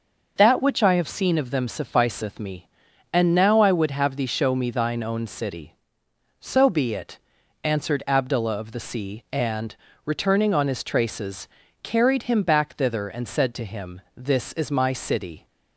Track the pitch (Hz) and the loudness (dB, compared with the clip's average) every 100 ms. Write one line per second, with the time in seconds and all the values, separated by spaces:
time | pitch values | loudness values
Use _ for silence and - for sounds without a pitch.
0 | _ _ _ - 208 254 277 - 208 180 | _ _ _ 4 6 6 0 2 4 4
1 | 165 - 185 165 127 131 123 - - 135 | 0 -2 0 0 0 -2 -2 -4 0 2
2 | 120 - 107 - 101 90 _ _ _ _ | 2 0 -8 -6 -8 -8 _ _ _ _
3 | _ 175 175 175 196 220 202 175 156 139 | _ 2 4 4 4 6 4 4 0 0
4 | 139 135 131 - 135 131 123 120 117 120 | -2 -2 -4 0 0 0 -2 0 -2 -2
5 | 113 113 113 - 107 85 76 _ _ _ | -4 -4 -6 -6 -6 -6 -14 _ _ _
6 | _ _ _ _ - 262 269 156 123 101 | _ _ _ _ -2 2 2 2 -2 -4
7 | - - _ _ _ _ 151 151 - 143 | -8 -18 _ _ _ _ -2 -2 0 -2
8 | - 135 127 131 113 104 110 117 - 117 | 2 0 2 0 0 -4 -6 -10 -6 -6
9 | 98 107 _ 139 120 110 110 - _ _ | -6 -10 _ -4 -2 -2 -6 -10 _ _
10 | - 151 190 196 214 170 139 127 - 135 | -6 -2 2 2 4 2 0 -2 -2 0
11 | 117 - 98 98 - _ _ _ - 226 | 0 -2 -8 -8 -16 _ _ _ -2 2
12 | 247 269 - 226 180 151 151 - 131 107 | 2 2 0 0 4 2 0 -2 0 0
13 | 101 87 123 - 131 120 104 104 92 90 | -4 -6 -4 0 -2 -2 -8 -8 -8 -12
14 | _ - 127 131 - - 151 139 131 127 | _ -10 -2 -2 -2 -6 -2 0 0 -2
15 | - 117 92 80 _ _ _ | -2 -4 -4 -12 _ _ _